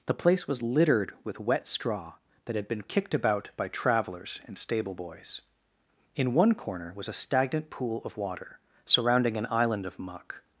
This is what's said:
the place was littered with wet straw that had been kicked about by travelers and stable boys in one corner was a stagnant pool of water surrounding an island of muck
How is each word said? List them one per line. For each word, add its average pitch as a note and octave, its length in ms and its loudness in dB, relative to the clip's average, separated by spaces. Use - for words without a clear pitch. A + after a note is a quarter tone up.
the B2 80 0
place F3+ 340 2
was C3+ 160 -2
littered B2 500 4
with G#2+ 160 -6
wet A2+ 280 0
straw F#2+ 460 -4
that A2+ 100 -4
had G#2 120 -2
been A2 140 -4
kicked - 320 0
about A2 420 0
by G2 120 -2
travelers G#2 800 0
and F#2+ 120 -10
stable G2+ 380 -2
boys - 460 -8
in B2+ 180 0
one G#3 200 6
corner F2 420 -6
was G2+ 120 -8
a F#2+ 60 -6
stagnant C#3+ 560 0
pool A#2 340 -4
of - 140 -8
water F#2+ 420 -8
surrounding A#2+ 520 4
an A2 120 -2
island A2+ 360 0
of F#2 140 -8
muck F2+ 440 -12